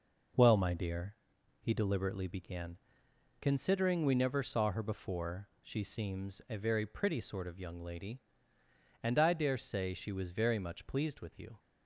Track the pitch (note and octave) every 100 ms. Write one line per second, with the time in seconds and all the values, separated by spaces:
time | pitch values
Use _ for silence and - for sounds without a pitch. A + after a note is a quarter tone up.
0 | _ _ _ - A#2+ G#2 F2+ F2 F2 E2+
1 | F#2+ - _ _ _ _ - A2 G2+ G2
2 | F#2+ G2+ F#2 F#2 - F2+ F2 F2 _ _
3 | _ _ _ _ C#3+ C#3 - F#3+ F#3 F3
4 | D3 B2+ B2+ C#3 B2+ A#2 G#2+ G2 G#2 G#2
5 | - F2 E2+ F2+ G#2 _ - A2+ G2 -
6 | G#2 F#2+ G2 - - A2 A2 A2 G#2+ -
7 | G3 C#3+ - G2 F2 F2 F2 F2 E2+ E2+
8 | F#2+ B2+ _ _ _ _ _ _ _ _
9 | A#2 B2 D#3+ E3 D3 C3 - G2+ F#2 F2+
10 | - F#2+ F2+ F2+ A#2 A2 F2+ - - C3+
11 | D#3 - E2 - F#2 G#2+ _ _